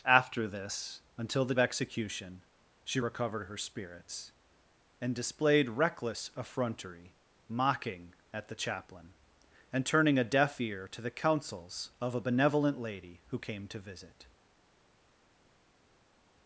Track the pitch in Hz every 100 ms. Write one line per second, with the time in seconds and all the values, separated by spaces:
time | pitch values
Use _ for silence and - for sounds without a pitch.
0 | 131 127 123 - 107 101 101 - - -
1 | _ - 113 135 127 127 123 - - -
2 | 104 - 92 92 _ _ _ _ - 135
3 | 117 - 117 107 95 104 - 123 90 87
4 | - - - _ _ _ _ _ _ _
5 | 123 120 120 - 151 147 123 113 165 -
6 | 120 104 - - 120 - 120 110 95 85
7 | 87 _ _ _ - 117 131 135 120 90
8 | 87 - _ 107 - 110 - 95 - 90
9 | 85 - _ _ _ _ _ 131 127 156
10 | 151 135 113 135 143 - 117 98 95 -
11 | 117 - 160 156 - 98 87 - - _
12 | 123 120 117 123 143 147 143 127 113 98
13 | 90 87 - 120 - 104 101 110 98 90
14 | 85 _ - _ _ _ _ _ _ _
15 | _ _ _ _ _ _ _ _ _ _
16 | _ _ _ _